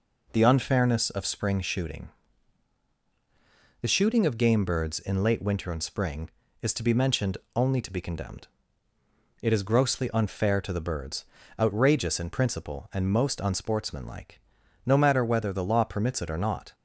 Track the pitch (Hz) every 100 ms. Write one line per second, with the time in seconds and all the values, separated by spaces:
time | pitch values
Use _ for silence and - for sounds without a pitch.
0 | _ _ _ 113 113 135 - 131 123 117
1 | - 98 - - 101 98 92 - 82 76
2 | - _ _ _ _ _ _ _ _ _
3 | _ _ _ _ _ _ _ _ - -
4 | 208 233 180 113 117 110 90 82 80 -
5 | - 95 107 110 98 98 - 82 - -
6 | 90 71 82 _ _ _ 110 - 113 117
7 | 131 - 98 90 _ 120 131 131 - 92
8 | - 80 - - - _ _ _ _ _
9 | _ _ _ _ 117 107 98 117 131 -
10 | 127 113 107 - 107 101 - 87 80 78
11 | 67 - - - - - 110 101 135 151
12 | 85 - 85 - 127 - - 71 - 101
13 | 95 107 135 - 98 92 - 110 - 71
14 | 113 104 - - _ _ _ _ - 139
15 | 147 135 117 117 107 95 92 113 110 101
16 | 117 - 80 80 107 95 - _